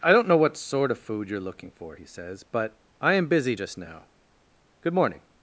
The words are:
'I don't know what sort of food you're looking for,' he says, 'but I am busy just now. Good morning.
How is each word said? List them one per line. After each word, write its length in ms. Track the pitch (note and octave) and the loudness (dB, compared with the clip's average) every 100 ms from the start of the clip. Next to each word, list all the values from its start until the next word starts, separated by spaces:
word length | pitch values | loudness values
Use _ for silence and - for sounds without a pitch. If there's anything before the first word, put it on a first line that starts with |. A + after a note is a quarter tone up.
'I 80 | E3 | 6
don't 160 | G#3+ A3 | 4 6
know 100 | E3+ | 4
what 200 | D3+ - | 4 0
sort 340 | - C#3 C#3 | -4 -2 0
of 80 | A2+ | -2
food 300 | - G#2+ G2 | -6 -8 -4
you're 100 | G2+ | -6
looking 320 | F#2+ - F2+ | -6 -12 -18
for,' 240 | _ E2 | _ -16
he 120 | D2+ D#2+ | -16 -18
says, 380 | - F2 F#2+ | -14 -12 -14
'but 340 | - A#2 A2 _ _ _ | -6 -4 -4 _ _ _
I 120 | D3+ | 2
am 140 | F#3+ D#3 | 2 2
busy 280 | E3 B2+ | 2 2
just 240 | G#2+ F#2+ - | -4 -6 -10
now. 300 | E2 E2 - _ _ _ _ _ _ _ | -14 -18 -20 _ _ _ _ _ _ _
Good 140 | E3+ | -2
morning. 280 | F3+ C3+ D#2+ _ _ | 0 0 -2 _ _